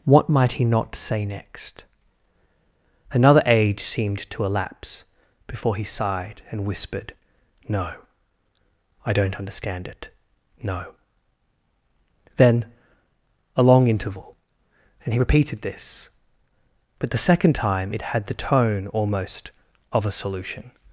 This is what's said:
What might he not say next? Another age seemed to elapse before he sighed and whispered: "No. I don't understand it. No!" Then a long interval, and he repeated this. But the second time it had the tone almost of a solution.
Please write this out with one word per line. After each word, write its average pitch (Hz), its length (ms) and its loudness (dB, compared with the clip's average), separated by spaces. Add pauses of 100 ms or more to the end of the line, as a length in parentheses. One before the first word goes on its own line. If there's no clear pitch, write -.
What 143 260 6
might 135 240 4
he 123 120 0
not 113 300 0
say 107 300 -2
next? - 580 -12 (1300)
Another 143 340 6
age 110 340 4
seemed 101 520 -4
to - 120 -6
elapse - 600 -6 (420)
before 113 300 -4
he 104 80 -6
sighed 98 680 -4
and 101 160 -6
whispered: - 480 -4 (540)
"No. 98 300 -4 (1080)
I 113 80 -2
don't 98 240 0
understand 95 500 -8
it. - 220 -16 (540)
No!" 92 320 -8 (1400)
Then 120 280 2 (920)
a 131 60 0
long 127 260 6
interval, 101 480 -4 (720)
and 113 80 -4
he 120 60 0
repeated 127 460 2
this. - 460 -6 (920)
But 123 100 -4
the - 140 0
second 175 320 6
time 95 360 -2
it - 200 -6
had 107 140 -2
the - 140 -6
tone 110 480 2
almost 104 640 -4 (400)
of 107 160 0
a 98 60 -2
solution. 98 580 -6 (220)